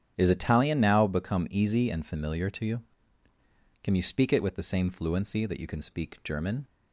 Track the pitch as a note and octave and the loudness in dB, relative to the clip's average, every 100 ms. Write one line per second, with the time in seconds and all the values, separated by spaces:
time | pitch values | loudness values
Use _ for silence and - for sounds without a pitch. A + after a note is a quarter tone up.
0 | _ - F2+ F2+ - A#2+ D3 D3+ G#2 G#2+ | _ 0 2 2 4 2 4 2 4 4
1 | G#2+ F#2 - F#2+ E2+ G2 G#2 A#2 B2 E2 | 4 0 -2 -2 -2 0 0 2 0 -4
2 | - D#2 D2+ E2 F#2+ - A2 A#2 - _ | -6 -4 -4 -2 -4 -4 -6 -6 -10 _
3 | _ _ _ _ _ _ _ _ - F#2 | _ _ _ _ _ _ _ _ 0 2
4 | - - C3 C3+ G2 - F2+ F#2+ F#2 - | 2 0 2 2 0 -2 -2 0 0 -2
5 | D#2+ F2 G2 G#2+ A2 E2+ D#2 D#2 - - | -2 0 -2 -2 -4 -6 -6 -8 -8 -8
6 | D#2+ - - D2+ E2+ B2 C#3 _ _ | -8 -8 -8 -4 -2 -4 -8 _ _